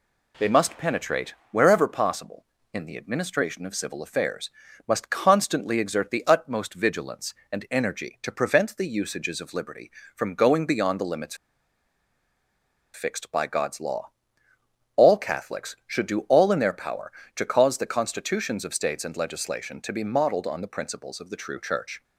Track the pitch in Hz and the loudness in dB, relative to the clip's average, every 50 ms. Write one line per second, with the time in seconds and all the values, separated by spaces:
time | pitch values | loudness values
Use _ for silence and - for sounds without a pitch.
0 | _ _ _ _ _ _ _ - 104 104 113 143 165 - - - 160 170 123 90 | _ _ _ _ _ _ _ -2 0 4 4 4 4 4 -6 -4 -4 -2 -2 -2
1 | - - 71 65 64 - - _ _ _ - 107 127 175 208 180 151 - - - | -2 -2 -4 -4 -4 -6 -14 _ _ _ 2 6 8 8 8 6 4 0 2 0
2 | 110 92 87 - - - - - _ _ _ _ _ _ - 104 80 82 85 - | 2 2 0 -2 -10 -16 -18 -20 _ _ _ _ _ _ -8 -8 -8 -8 -12 -12
3 | - - 117 160 180 180 - 147 110 82 - 87 87 95 - - - 71 71 71 | -8 -6 -6 -4 -4 -4 -2 -2 -2 -2 -4 -10 -10 -8 -8 -8 -8 -8 -8 -10
4 | 78 - - 139 101 69 - - - - _ - - - - - - - 113 - | -12 -4 -2 -2 -2 -2 -4 -8 -14 -16 _ -20 -20 -20 -20 -18 0 0 0 0
5 | - _ - - - 190 196 202 196 - - 139 - 110 113 113 107 101 104 104 | 0 _ -6 4 6 6 6 6 4 -2 -4 -4 -2 -2 -2 -2 -2 0 0 -2
6 | 98 - - 117 - - 160 165 - 139 123 107 101 - - - 107 110 85 87 | 0 0 -4 -2 4 4 4 4 4 -6 -6 -6 -6 -6 -4 0 0 0 0 -2
7 | 71 65 60 _ - - - _ _ _ - 101 - _ - 262 - 98 85 - | -8 -8 -12 _ -12 -14 -14 _ _ _ -8 -8 -6 _ -2 -2 0 -2 -4 -6
8 | - 62 - _ - - - - 127 107 - 156 202 220 - - 196 160 113 104 | -12 -12 -12 _ -12 -10 -2 -2 0 4 4 4 4 2 -4 -6 -6 -2 -2 -2
9 | 95 - - 92 - 90 82 - 85 - - 90 80 - - - 62 - _ - | -4 -2 -6 -6 -6 -6 -8 -8 -10 -6 -6 -8 -6 -6 -14 -16 -18 -20 _ -20
10 | - - _ - 117 98 90 - 113 127 147 160 160 143 151 110 98 92 95 98 | -20 -20 _ -4 -4 -4 2 4 6 6 6 4 2 -2 0 0 2 0 0 -2
11 | 98 87 82 78 76 - - - _ _ _ _ _ _ _ _ _ _ _ _ | -2 -4 -4 -6 -8 -10 -12 -18 _ _ _ _ _ _ _ _ _ _ _ _
12 | _ _ _ _ _ _ _ _ _ _ _ _ _ _ _ _ _ _ - - | _ _ _ _ _ _ _ _ _ _ _ _ _ _ _ _ _ _ -14 -8
13 | - 76 - - - - - 78 76 - - 78 73 71 - - 80 71 65 55 | -8 -6 -6 -8 -12 -4 -2 -2 -2 0 -2 -2 -2 -2 -6 -8 -6 -6 -6 -6
14 | - - _ _ _ _ _ _ _ _ _ _ _ _ _ _ _ _ _ - | -8 -12 _ _ _ _ _ _ _ _ _ _ _ _ _ _ _ _ _ 10
15 | 120 160 208 202 - - 80 67 - - - - - - - _ _ - - - | 10 10 10 6 2 -4 -4 -4 -4 -8 -10 -10 -8 -12 -16 _ _ -4 -4 -4
16 | 107 - 104 107 - _ 131 147 185 196 202 156 113 98 90 - - - 58 50 | -2 0 -2 -4 2 _ 6 6 6 6 4 2 2 0 0 -2 -8 -8 -8 -8
17 | 50 - _ - - - _ - 107 - - 123 127 139 131 - 110 - - 120 | -10 -14 _ -20 -20 -16 _ -6 -6 2 4 6 6 6 4 -2 -6 -2 -2 -2
18 | 113 - - 101 - - 190 214 - - 117 98 95 87 - - - 78 78 76 | -2 -2 -6 -8 -4 -2 -4 -2 -2 -4 -4 -4 -4 -6 -6 -2 -2 -2 -2 -4
19 | - 85 82 87 82 80 82 76 - - 67 62 - - 67 73 - - 101 110 | -8 -8 -4 -4 -4 -4 -4 -8 -6 -6 -6 -8 -8 -12 -14 -12 -10 -8 -6 -6
20 | 110 104 117 139 151 147 104 90 - 76 73 85 95 101 - - 78 - - - | -4 -2 0 0 0 2 0 -2 -4 -4 -6 -6 -8 -8 -8 -8 -8 -8 -10 -12
21 | - 67 - - 87 90 98 - - - 69 64 - - 82 60 - - - - | -12 -14 -12 -12 -10 -10 -10 -10 -8 -10 -10 -10 -4 -4 -4 -4 -4 -8 -16 -16
22 | _ _ _ | _ _ _